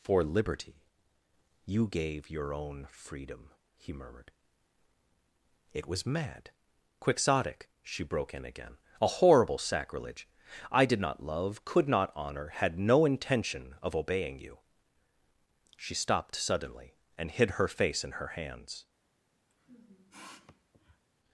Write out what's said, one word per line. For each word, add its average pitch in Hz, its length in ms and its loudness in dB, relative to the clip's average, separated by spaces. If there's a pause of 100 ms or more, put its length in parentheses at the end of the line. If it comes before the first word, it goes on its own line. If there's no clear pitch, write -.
"For 92 200 6
Liberty, 85 580 -2 (800)
you 107 240 0
gave 78 440 -4
your 73 240 -4
own 71 320 -8
freedom," - 640 -14 (260)
he - 160 -12
murmured. 62 380 -14 (1400)
"It - 120 -6
was 87 220 -6
mad, 131 420 -6 (500)
Quixotic," - 720 0 (140)
she - 180 -8
broke 76 320 -2
in 67 100 -10
again, 62 360 -14 (200)
"a - 60 4
horrible 151 540 8
sacrilege. 69 680 -6 (440)
I 131 160 6
did 120 120 2
not 85 220 -2
love, 85 440 -4
could 165 220 4
not 107 280 2
honor, 71 320 -6
had 87 320 0
no 123 260 6
intention 117 760 0
of 90 120 -2
obeying 78 440 -2
you..." 55 220 -16 (1160)
She - 160 -10
stopped - 420 0
suddenly, 62 600 -2 (200)
and 82 140 -6
hid 110 220 4
her 95 160 0
face - 360 0
in 69 100 -10
her - 160 -8
hands. 67 560 -12 (2500)